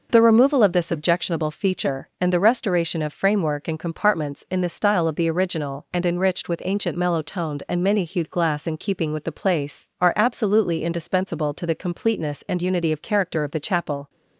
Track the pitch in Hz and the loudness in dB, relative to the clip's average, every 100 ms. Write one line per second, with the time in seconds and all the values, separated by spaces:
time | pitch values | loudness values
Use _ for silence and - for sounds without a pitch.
0 | _ 233 226 220 269 277 202 175 - 151 | _ 6 6 6 6 4 4 2 -2 -2
1 | 175 170 - 165 156 - 196 185 147 135 | 0 0 0 -2 -2 0 -2 0 -2 -4
2 | - _ 180 175 202 247 202 175 165 165 | -8 _ 0 4 4 2 0 0 0 -2
3 | 151 - 190 208 160 147 - 160 170 - | -4 -2 0 2 0 -2 -4 -4 -6 0
4 | 208 170 147 143 - 185 180 - 202 208 | 0 2 -4 -6 -4 -2 -2 0 0 2
5 | 165 151 165 165 190 165 143 139 - 180 | 0 0 0 0 -2 -2 -4 -6 -6 -2
6 | 175 175 190 180 - 170 - 196 185 180 | 0 2 0 0 -4 -4 -2 -2 -2 0
7 | 175 165 156 190 160 143 - 175 180 214 | 0 0 -2 -4 -4 -4 -4 0 2 0
8 | 170 175 160 180 165 147 - 156 - 185 | 0 -4 -2 0 0 0 -4 -4 -4 -2
9 | 156 151 165 - 196 170 143 - - _ | -2 -2 -6 -4 -2 0 -2 -10 -16 _
10 | 180 - 233 - 202 214 185 165 170 165 | 0 2 0 0 2 2 2 -2 -2 -4
11 | - 180 185 156 151 151 165 160 175 170 | -2 -2 -2 -2 -2 -2 -4 -2 -4 -2
12 | 226 226 156 143 - 175 180 185 160 151 | -2 0 -4 -6 -4 -2 0 0 0 -2
13 | - 208 180 160 147 156 - 180 - 143 | 0 0 0 -2 -2 -4 -2 -2 -2 -6
14 | 143 _ _ | -6 _ _